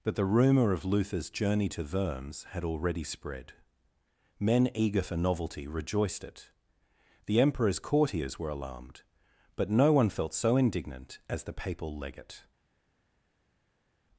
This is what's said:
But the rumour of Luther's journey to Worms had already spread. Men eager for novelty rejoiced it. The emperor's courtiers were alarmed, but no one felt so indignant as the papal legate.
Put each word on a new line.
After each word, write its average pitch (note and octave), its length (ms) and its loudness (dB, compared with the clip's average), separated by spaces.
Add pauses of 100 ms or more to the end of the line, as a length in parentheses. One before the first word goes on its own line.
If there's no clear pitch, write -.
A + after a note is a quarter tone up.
But F#2+ 120 -2
the G2+ 100 2
rumour B2 460 6
of D#2+ 120 0
Luther's F#2+ 460 0
journey G#2 400 0
to - 140 -6
Worms D2 680 -4
had F2 120 -6
already E2 400 -2
spread. - 500 -10 (840)
Men A#2+ 340 4
eager G#2 300 2
for E2+ 160 -4
novelty E2+ 500 -2
rejoiced E2 560 -2
it. - 280 -18 (720)
The G#2+ 140 2
emperor's B2 400 2
courtiers G#2+ 600 0
were D#2+ 100 -4
alarmed, C2 520 -10 (540)
but F#2+ 140 -2
no C3+ 220 6
one C3 160 6
felt D#2+ 260 -4
so A#2 220 2
indignant D2+ 720 -2
as E2 160 -6
the - 80 -8
papal D#2+ 460 -6
legate. C#2 480 -14 (1700)